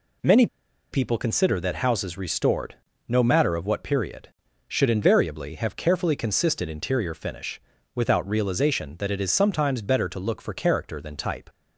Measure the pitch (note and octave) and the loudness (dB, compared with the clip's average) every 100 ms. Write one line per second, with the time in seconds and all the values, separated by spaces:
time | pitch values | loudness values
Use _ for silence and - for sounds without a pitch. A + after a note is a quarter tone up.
0 | _ _ C3+ A3+ A3+ _ _ _ _ C3+ | _ _ 4 6 4 _ _ _ _ -2
1 | B2+ A#2 A#2 - F#3 F#2+ F2+ D#2+ B2+ A2+ | 0 0 0 0 2 2 0 0 0 0
2 | F#2+ E2+ F2+ - C3+ E2+ B1 - _ _ | -4 -6 -6 0 0 0 -4 -12 _ _
3 | - B2 A#2+ D#3 A#2+ E2+ F#2+ G#2+ - C#3 | -2 2 4 4 2 0 0 -4 0 -2
4 | D#2+ - - _ _ _ _ - B2+ G#2+ | -2 -8 -16 _ _ _ _ 0 2 4
5 | D3+ G#3+ F2 D2+ D2 D#2 A2+ - E3 F3+ | 4 4 2 -4 -10 -4 -6 0 0 2
6 | F3 D3 A2 - E3+ - D#2 D#2 - C3 | 0 -2 -2 0 -2 -2 -4 -6 -2 -2
7 | F2 D#2+ F2+ E2+ - - _ _ _ - | -2 -4 -6 -6 -10 -12 _ _ _ -4
8 | A#2+ G2 E2+ G#2+ G2+ F#2 D3 - C#2+ E2 | 2 2 2 0 0 0 0 0 -6 -6
9 | G2 G2 F#2+ - G#3 D#3 C#3+ B2+ G#2 B2+ | -4 -2 -2 2 0 2 0 -2 0 0
10 | F2+ F#2+ G2 A2 - F#2+ F3 G#2+ - D#2 | 0 -2 -4 -4 -8 -2 0 0 -2 -8
11 | D2+ D2+ G#2+ C2 - _ _ | -8 -6 -6 -6 -12 _ _